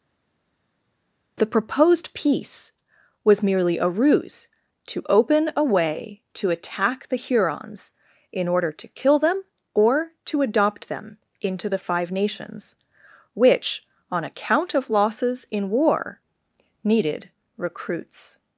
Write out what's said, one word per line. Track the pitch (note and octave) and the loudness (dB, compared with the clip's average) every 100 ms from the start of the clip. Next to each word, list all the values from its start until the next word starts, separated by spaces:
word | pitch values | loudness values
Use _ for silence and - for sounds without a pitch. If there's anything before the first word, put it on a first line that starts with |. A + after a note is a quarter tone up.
| _ _ _ _ _ _ _ _ _ _ _ _ _ - | _ _ _ _ _ _ _ _ _ _ _ _ _ -4
The | G#3+ | 0
proposed | A#3 A3 - E4 E4+ - | 0 -2 2 4 4 -2
peace | - C#4+ B3+ - - - _ _ _ _ _ | -4 -2 0 -2 -8 -10 _ _ _ _ _
was | A3 G3+ | 4 4
merely | G3 F#3+ F3 E3+ | 4 2 2 2
a | F3+ | -2
ruse | F3+ C#4+ A3+ - - - _ _ _ - | 2 4 4 2 -6 -8 _ _ _ -10
to | - - | -10 2
open | G3+ A#3+ D4+ D#4+ | 2 4 2 2
a | C#4+ | 0
way | D4+ G3 D#3+ D3+ - G3+ _ | 2 2 0 -4 -10 -16 _
to | - F#3+ | -4 -2
attack | E3+ - - G3 C4 - | -2 -6 -2 -2 -2 -6
the | B3+ | -6
Hurons | - B3 F3 D3 - G#3 - _ _ _ _ | 0 0 0 -2 -10 -12 -12 _ _ _ _
in | F#3+ F3 | -4 0
order | F3+ E3+ | 0 0
to | D3 - | -6 -18
kill | - C4 D4 | -2 2 4
them | D#4 F#4+ - _ _ | 2 -2 -8 _ _
or | - A3 C#4 E4 _ | 2 4 2 -2 _
to | - C#4+ | -6 -2
adopt | C4 G#3+ G3+ G#3+ - | 0 2 0 -2 -12
them | D3 - - _ _ | -12 -12 -20 _ _
into | G3 F#3 G#3 | -6 -4 -4
the | F#3+ | -6
Five | - F3 F3 | -4 -4 -2
Nations, | F#3+ G#3 - - - - _ _ _ - - _ | -2 -2 -4 -12 -12 -14 _ _ _ -20 -20 _
which, | - B3 F#3+ - - _ _ _ | 4 4 6 0 -6 _ _ _
on | F3 | -6
account | D3+ - - C4 E4 | -6 -12 -2 0 0
of | C#4+ B3+ | -4 0
losses | G#3+ G#3 G#3+ B3 B3+ - | 2 2 0 -4 -4 -6
in | G#3 G3 | -6 -2
war, | A3+ D#4 F#3 - - _ _ _ _ _ _ | 0 2 0 -4 -14 _ _ _ _ _ _
needed | G#3 A3+ D#3 - - _ _ - | 0 2 0 -4 -12 _ _ -10
recruits. | F3 - - E3+ - - - - _ | -8 -8 -8 -8 -8 -12 -12 -14 _